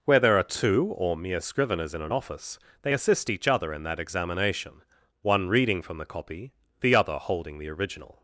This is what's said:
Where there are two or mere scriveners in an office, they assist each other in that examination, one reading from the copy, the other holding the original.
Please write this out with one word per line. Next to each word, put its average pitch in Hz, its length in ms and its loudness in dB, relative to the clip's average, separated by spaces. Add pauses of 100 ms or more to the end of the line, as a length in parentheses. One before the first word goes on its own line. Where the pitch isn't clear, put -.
Where 139 140 8
there 113 180 8
are 92 60 6
two 127 540 2
or 87 180 0
mere 87 240 -4
scriveners 85 540 -2
in 82 80 -6
an 80 120 -4
office, - 480 -6 (240)
they 143 120 0
assist 160 380 2
each 101 180 -4
other 117 260 0
in 76 120 -8
that 80 140 -4
examination, 87 840 -4 (400)
one 101 260 2
reading 107 340 2
from 80 160 -12
the 78 60 -8
copy, 82 460 -12 (300)
the 123 140 4
other 95 220 4
holding 78 420 -6
the 76 100 -10
original. 80 440 -8 (100)